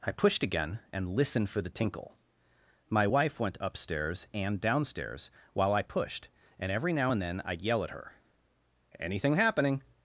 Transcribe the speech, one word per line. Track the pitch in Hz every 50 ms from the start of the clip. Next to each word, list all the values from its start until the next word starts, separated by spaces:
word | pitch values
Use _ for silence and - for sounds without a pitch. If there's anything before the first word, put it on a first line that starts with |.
| -
I | 104
pushed | - - - 202 - - -
again | 95 90 82 78 76 98 113 - _
and | - 95 92 90
listened | 92 117 143 - - 120 104 95
for | - 104
the | 87 87
tinkle. | - - 110 101 - - - - - _ _ _ _ _ _ _ _ _ _ _ _ _ _ _
My | 110 107 104
wife | 101 117 139 156 160 - -
went | 117 98 - -
upstairs | 98 92 - - - - 82 76 76 78 90 - - -
and | - 104 95 98 104 90
downstairs, | - 110 123 147 147 - - - 67 53 60 - - - _ - - _
while | _ 98 95 98
I | 104 104
pushed, | - - - - - - - - - - _ _ _ _ _ -
and | 95 95
every | 98 110 143 175
now | 170 147 127 131
and | 127 104
then | 90 85 87 92 -
I'd | 90 92 82
yell | 90 110 117 110
at | 87 73
her. | - - - - - - _ _ _ _ _ _ _ _ _ _ _ _ _ _ - -
"Anything | - 87 98 104 - 139 151
happening?" | 175 226 226 214 160 143 139 135 135 - - _ _